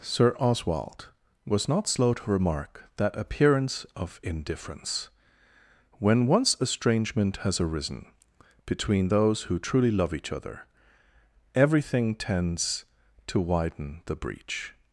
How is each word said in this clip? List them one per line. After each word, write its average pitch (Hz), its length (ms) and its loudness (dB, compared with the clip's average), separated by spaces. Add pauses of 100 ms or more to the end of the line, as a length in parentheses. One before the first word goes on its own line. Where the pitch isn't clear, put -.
Sir - 360 2
Oswald 87 680 -2 (360)
was - 240 0
not 190 180 0
slow 120 280 2
to - 160 -4
remark 87 680 0
that 101 180 0
appearance 135 720 2 (100)
of - 280 -8
indifference. - 880 -8 (880)
When 113 260 4
once 196 340 2
estrangement 110 840 0
has 95 180 -2
arisen 78 500 -4 (540)
between 95 460 0
those 107 340 2
who 87 160 -2
truly 123 320 2
love 90 220 0
each - 180 -8
other, - 360 -10 (840)
everything 131 640 2
tends 87 680 -2 (420)
to - 140 0
widen 82 640 -2
the - 100 -4
breach. - 580 -10 (200)